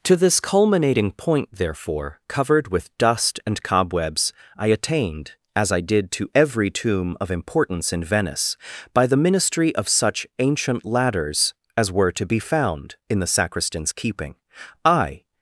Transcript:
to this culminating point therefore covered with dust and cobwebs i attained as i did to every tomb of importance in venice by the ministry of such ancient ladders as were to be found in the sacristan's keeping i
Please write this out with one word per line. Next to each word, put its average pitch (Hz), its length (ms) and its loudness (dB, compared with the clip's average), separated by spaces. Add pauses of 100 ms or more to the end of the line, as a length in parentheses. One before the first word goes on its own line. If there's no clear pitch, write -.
to 185 100 6
this 175 240 2
culminating 156 720 2
point - 400 -2
therefore 76 760 -6
covered 143 400 0
with - 280 -4
dust - 480 0
and 107 160 -2
cobwebs 87 680 0 (260)
i 107 100 -2
attained 107 680 -2 (240)
as 104 160 2
i 90 80 2
did 98 320 0
to - 200 -4
every 117 380 4
tomb 92 480 -2
of 85 100 -4
importance 90 640 -2
in 87 140 -2
venice 92 500 -2 (380)
by 127 140 4
the 131 100 4
ministry 165 580 2
of 104 140 -2
such - 360 0 (140)
ancient 131 460 0
ladders 107 680 0 (240)
as 104 140 0
were 90 220 2
to - 120 -4
be 110 140 0
found 98 560 -2 (140)
in 107 80 0
the 92 80 0
sacristan's 85 680 -2
keeping 95 440 -8 (500)
i 120 380 0 (180)